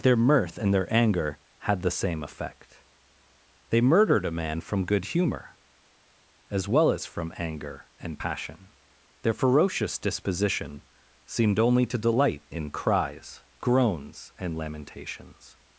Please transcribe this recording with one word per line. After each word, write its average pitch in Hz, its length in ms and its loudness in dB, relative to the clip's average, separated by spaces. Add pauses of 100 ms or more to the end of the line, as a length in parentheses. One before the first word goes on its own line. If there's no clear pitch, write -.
Their 127 160 4
mirth 117 400 2
and 101 160 2
their 95 180 0
anger 95 460 2 (220)
had 98 240 -2
the 90 80 0
same 82 320 -4
effect. - 600 -12 (840)
They 117 120 2
murdered 139 440 4
a 87 60 -2
man 80 300 -4
from 95 260 -2
good 95 180 0
humor, 160 540 -4 (920)
as 98 200 -4
well 143 220 4
as 87 140 -4
from 82 320 -6
anger 76 500 -8 (120)
and - 220 -8
passion. - 500 -8 (540)
Their 113 100 2
ferocious 135 680 2
disposition 92 840 -2 (420)
seemed 104 340 2
only 123 280 4
to - 100 -4
delight 113 540 0
in 78 200 -6
cries, 76 720 -2 (160)
groans, 101 800 0
and 85 180 -4
lamentations. - 1000 -10 (220)